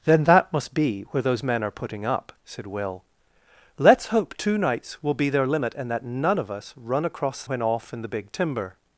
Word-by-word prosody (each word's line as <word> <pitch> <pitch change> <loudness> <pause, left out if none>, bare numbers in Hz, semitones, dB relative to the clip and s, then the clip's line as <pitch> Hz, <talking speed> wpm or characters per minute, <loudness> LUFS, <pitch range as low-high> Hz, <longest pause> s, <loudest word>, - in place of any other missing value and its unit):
"Then 160 -1 +6
that 170 +4 +7
must 150 -5 -3
be 115 -11 0
where 135 - 0
those 130 -1 0
men 120 -4 0
are 105 - -1
putting 105 +1 -8
up," 130 - -2
said - - -13
Will. 100 -2 -6 0.7
"Let's - - +8
hope 220 -2 0
two 210 0 0
nights 185 -4 -2
will 145 -1 +1
be 145 -1 0
their 140 -1 +2
limit, 135 -4 -1
and 130 -4 -7
that 115 +2 -4
none 140 +11 0
of 165 - -4
us 100 +1 -9
run 130 +3 -3
across 140 -5 -4
when 130 -2 -5
off 115 0 -1
in 115 - -9
the 115 -2 -10
big 105 -1 -6
timber." 125 - -4
130 Hz, 220 wpm, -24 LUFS, 110-150 Hz, 0.7 s, Let's